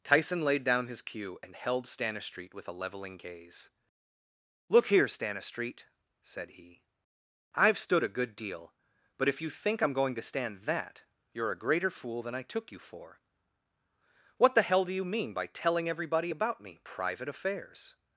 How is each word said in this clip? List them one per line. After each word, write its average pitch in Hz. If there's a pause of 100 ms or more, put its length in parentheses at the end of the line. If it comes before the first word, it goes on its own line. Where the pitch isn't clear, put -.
Tyson 160
laid 143
down 123
his 120
cue 98
and 95
held 127
Stanistreet 107
with 98
a 87
leveling 92
gaze. 85 (1000)
"Look 226
here, 175
Stanistreet," 110 (360)
said 87
he, 87 (720)
"I've 196
stood 165
a 101
good 123
deal, 87 (440)
but 135
if 135
you 160
think 214
I'm 143
going 131
to 113
stand 110
that, 123 (320)
you're 113
a 92
greater 170
fool 120
than 117
I 127
took -
you 92
for. 85 (1160)
What 254
the 226
hell 185
do 185
you 190
mean 180
by 92
telling 170
everybody 165
about 196
me 98
private 92
affairs?" - (220)